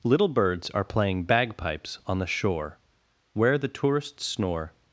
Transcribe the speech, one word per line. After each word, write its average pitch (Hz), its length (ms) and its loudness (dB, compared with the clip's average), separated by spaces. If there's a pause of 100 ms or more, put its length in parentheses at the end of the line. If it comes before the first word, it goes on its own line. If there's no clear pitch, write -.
Little 156 260 4
Birds 95 420 0
are 101 120 0
playing 95 420 0
Bagpipes 104 800 -2
on 92 100 0
the 92 80 0
shore, 80 540 -4 (540)
Where 120 240 2
the 139 100 -2
tourists - 580 -2
snore 85 480 -4 (200)